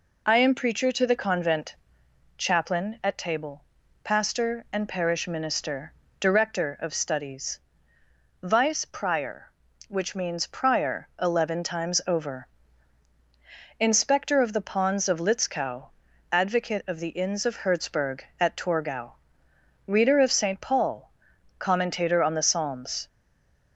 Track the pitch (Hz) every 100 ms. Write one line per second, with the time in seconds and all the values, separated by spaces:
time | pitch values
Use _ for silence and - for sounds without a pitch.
0 | _ _ - 233 262 254 247 214 254 -
1 | 247 240 202 180 170 156 - - _ _
2 | _ _ _ - - 175 165 175 202 226
3 | 196 - 180 160 151 143 _ _ _ _
4 | - 214 214 - 233 233 - 208 208 190
5 | 170 170 - 165 156 - - 139 - _
6 | _ _ 190 202 220 - 151 143 160 -
7 | - 151 143 135 - - _ _ _ _
8 | _ _ _ _ 180 220 277 311 - -
9 | 190 160 127 - - _ _ _ - 196
10 | 185 190 180 170 - - 262 233 143 104
11 | - - 180 170 160 170 170 170 165 175
12 | - 170 147 131 - _ _ _ _ _
13 | _ _ _ _ - - - _ 226 220
14 | - 277 - 285 240 214 - 196 190 196
15 | 185 165 175 233 - 160 135 123 139 _
16 | _ _ _ 175 190 233 - 208 - 160
17 | 165 175 185 202 240 226 190 175 - 160
18 | 139 131 - _ 175 - 185 165 151 131
19 | 120 - _ _ _ _ _ _ - 208
20 | 233 285 262 - 196 196 - 269 175 110
21 | - _ _ _ _ _ - 180 180 175
22 | 170 175 156 160 156 170 151 127 131 -
23 | - _ _ _ _ _ _